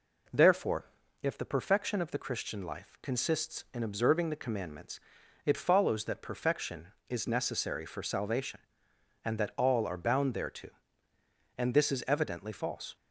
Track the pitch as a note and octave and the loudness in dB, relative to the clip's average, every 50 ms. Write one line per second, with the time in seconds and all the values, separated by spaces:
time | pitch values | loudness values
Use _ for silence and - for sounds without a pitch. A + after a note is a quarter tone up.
0 | _ _ _ _ _ - - A#2+ D3+ F#3 F3 - - G#2+ E2+ D#2+ - - _ _ | _ _ _ _ _ -4 4 8 8 8 8 6 0 0 0 0 -2 -8 _ _
1 | _ _ _ _ - C#3 - - C3 - - C3 - - G3 G#3 - - - F#3+ | _ _ _ _ -4 -4 -2 -2 -4 -2 -2 -2 4 4 2 2 2 -2 -2 -2
2 | E3+ D#3 - C3+ - - B2 - - - - G2+ F#2 E2 D2+ E2+ - - - _ | -2 -2 -4 -6 -4 -4 -6 -4 -4 -8 -6 -6 -6 -6 -6 -8 -10 -18 -20 _
3 | - - B2+ A#2+ - - D#3+ - - - - - - _ - A#2+ A#2 G#2+ G2+ G2+ | -6 -4 -2 -2 0 0 0 0 -2 -8 -8 -14 -14 _ -6 -4 -4 -4 0 2
4 | A#2 C3 D#3 E3 E3+ D#3+ D3+ C#3+ - B2 G#2+ G2+ F#2 E2 D2+ D2+ E2+ - - - | 4 4 4 4 2 -2 -4 -4 -4 -4 -2 -2 -4 -6 -8 -12 -12 -14 -16 -16
5 | _ - - - - - _ _ _ D3 C#3 - - - F3+ G3 G3 D3 A2 G#2+ | _ -20 -20 -20 -20 -20 _ _ _ 0 0 2 2 4 4 4 4 4 0 0
6 | - - G#2 - - - G#2 - - D#3+ E3+ - - - F2+ D#2+ F2 F#2 _ _ | -2 -4 -6 -6 -6 -10 -10 -2 0 0 0 0 -4 -8 -8 -10 -12 -16 _ _
7 | _ _ B2+ A#2 - - A2+ B2 - - A2+ - - G2+ D2+ D2+ D#2+ - - G2+ | _ _ -6 -4 -2 0 0 0 0 -2 -4 -4 -2 -2 -4 -4 -6 -8 -8 -8
8 | F#2+ - - G2+ G#2 G2+ A2+ C3 B2+ - - - _ _ _ _ _ _ _ _ | -6 -2 -2 -2 0 0 -2 -2 -2 -6 -12 -14 _ _ _ _ _ _ _ _
9 | _ _ _ _ _ A2+ A2 G#2 G#2+ G2+ - - B2 C3 C3 A#2 A2 E2+ F2+ F2+ | _ _ _ _ _ -2 0 0 -2 -2 0 2 4 4 4 4 2 0 -4 -2
10 | E2+ A#2 B2 C#3 C#3+ C3+ A2 G2 E2 - - - - - _ _ _ _ _ _ | 0 2 2 2 2 0 0 -2 -4 -4 -6 -10 -16 -16 _ _ _ _ _ _
11 | _ _ _ _ _ _ _ _ _ _ _ - B2 B2 A#2 B2+ - - C#3 B2+ | _ _ _ _ _ _ _ _ _ _ _ -2 -2 4 4 4 4 4 -2 -2
12 | - - C#3 D#3 D3+ A2+ F2 E2 F2 G#2+ G#2+ - D#3+ E3 D#3 - - - - _ | 0 0 0 0 0 -4 -4 -8 -8 -10 -6 -4 -4 -4 -4 -6 -10 -14 -14 _
13 | _ _ | _ _